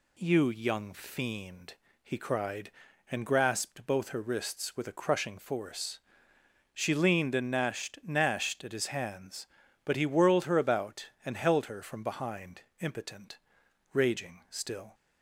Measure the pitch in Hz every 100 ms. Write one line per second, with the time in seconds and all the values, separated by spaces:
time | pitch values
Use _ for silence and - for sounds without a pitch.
0 | _ _ 170 170 135 110 117 110 104 92
1 | - - 123 107 92 90 87 - _ _
2 | - 123 - 120 101 104 104 - - _
3 | _ 123 117 135 131 120 - - - 135
4 | 127 120 107 117 - - - - 113 -
5 | - 143 117 98 - 127 95 - - -
6 | _ _ _ _ _ _ _ - - 151
7 | 180 170 143 127 123 127 123 - - -
8 | 190 151 151 104 - - 123 110 - 139
9 | 113 95 95 - - _ _ _ - 135
10 | 147 147 180 180 170 170 127 113 101 -
11 | - _ - 110 160 156 - 104 - 113
12 | 113 - 127 104 92 90 _ _ 160 117
13 | - 101 101 - _ _ _ _ _ 135
14 | 131 110 87 85 _ - - 104 107 _
15 | _ _